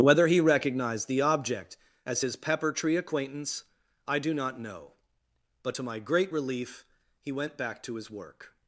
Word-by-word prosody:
Whether 145 +6 +9
he 175 +1 +6
recognized 130 -8 +3
the 130 +1 +2
object 140 -5 0 0.3
as 125 +1 0
his 130 -3 -1
pepper 155 0 0
tree 160 +2 +1
acquaintance, 145 -4 -3 0.4
I 145 - +2
do 155 +2 0
not 130 -3 -3
know; 110 -3 -12 0.7
but - - -4
to 135 - -5
my 115 -3 -6
great 170 - +1
relief 130 -5 -4 0.4
he 145 - -9
went 145 +2 -4
back 125 -5 -5
to 120 - -7
his 110 0 -9
work. 105 -1 -15
140 Hz, 175 wpm, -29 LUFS, 125-155 Hz, 0.7 s, Whether